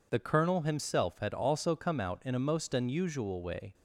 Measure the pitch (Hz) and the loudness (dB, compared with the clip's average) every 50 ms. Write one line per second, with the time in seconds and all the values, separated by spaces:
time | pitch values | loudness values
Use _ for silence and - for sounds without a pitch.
0 | _ _ - 117 - - - 156 160 175 185 180 147 156 151 147 - - - 151 | _ _ -2 -2 0 2 2 4 4 4 0 0 0 0 -2 -2 -2 0 2 2
1 | 104 87 - - 107 104 - - 113 135 151 147 - 170 165 - - 175 165 127 | 2 2 0 -2 -4 -4 -2 0 2 2 2 2 2 0 0 0 0 -2 0 0
2 | 98 90 90 - - 131 127 123 131 143 160 160 - - - 123 123 123 135 170 | 0 -2 -4 -4 -4 -4 -2 0 0 0 0 -2 -2 -2 0 0 0 0 0 0
3 | 185 175 147 139 110 98 92 90 87 87 87 90 - 98 - _ | -2 -2 -2 -2 -2 -2 -2 -4 -4 -4 -4 -6 -6 -10 -14 _